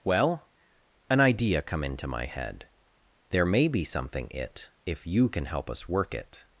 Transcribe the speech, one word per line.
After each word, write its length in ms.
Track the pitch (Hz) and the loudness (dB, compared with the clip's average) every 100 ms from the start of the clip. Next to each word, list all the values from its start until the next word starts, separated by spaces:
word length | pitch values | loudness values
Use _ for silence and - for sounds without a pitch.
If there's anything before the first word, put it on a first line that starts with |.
"Well, 440 | 98 92 143 170 _ _ _ _ _ _ _ | 2 4 2 0 _ _ _ _ _ _ _
an 100 | 131 | 4
idea 420 | 135 117 113 80 | 6 4 2 2
come 220 | - 80 | 0 -2
into 240 | 69 67 69 | -2 -4 -4
my 180 | 60 | -6
head. 400 | 64 67 58 50 - _ _ _ _ _ _ | -6 -6 -8 -10 -18 _ _ _ _ _ _
There 160 | 92 | 2
may 220 | 87 104 160 | 4 4 2
be 160 | 123 | 0
something 440 | 76 71 64 69 58 | -2 -4 -4 -8 -8
it 380 | 65 62 - - _ | -8 -6 -8 -10 _
if 200 | - 82 85 | -8 -6 -2
you 220 | 98 123 | 2 2
can 160 | - | 0
help 240 | 69 73 65 | -4 -6 -4
us 180 | 57 - | -4 -2
work 260 | 92 92 | -2 -2
it. 320 | 58 - - - _ | -6 -8 -14 -16 _